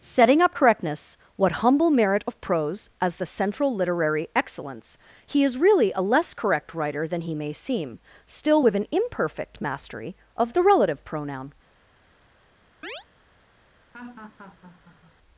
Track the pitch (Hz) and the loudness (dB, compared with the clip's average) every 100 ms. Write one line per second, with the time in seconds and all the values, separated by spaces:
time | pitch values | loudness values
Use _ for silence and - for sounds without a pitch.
0 | - - 233 294 349 - 247 214 160 151 | -2 4 6 6 4 4 4 4 -2 -4
1 | - - _ - 185 - 233 277 330 269 | -6 -8 _ 0 0 2 2 4 4 4
2 | 202 202 - - - 170 151 196 - _ | 4 2 -2 -10 -2 -2 -2 -6 -10 _
3 | 180 - 175 - 196 - 285 214 175 175 | -4 -2 -6 -2 -4 0 -2 0 -2 0
4 | 156 156 165 247 - - 143 117 - - | 0 0 -2 -2 -2 -10 -12 -14 -14 -16
5 | - - _ 285 277 247 359 392 202 - | -18 -20 _ 0 0 2 4 4 2 0
6 | 190 262 349 - 208 156 - 165 151 147 | 0 0 0 -4 -2 -2 -4 -6 -4 -4
7 | 160 170 165 151 151 151 - 240 139 113 | -4 -4 -4 -6 -6 -8 -4 -4 -4 -12
8 | _ - - - 302 302 247 196 208 349 | _ -20 -8 -4 2 4 4 2 -2 -2
9 | 480 - 160 - - - 147 135 - 113 | -2 -2 -4 -4 -12 -8 -8 -8 -10 -12
10 | 117 - _ - 233 339 359 381 190 139 | -12 -14 _ -4 -2 2 4 4 4 -2
11 | - 151 143 135 135 _ _ _ _ _ | -6 -8 -6 -8 -12 _ _ _ _ _
12 | _ _ _ _ _ _ _ _ 349 571 | _ _ _ _ _ _ _ _ -16 -16
13 | 831 _ _ _ _ _ _ _ _ 240 | _ _ _ _ _ _ _ _ _ -18
14 | 240 240 208 _ 190 _ 180 170 175 156 | -16 -16 -20 _ -20 _ -20 -20 -20 _
15 | 165 _ _ | _ _ _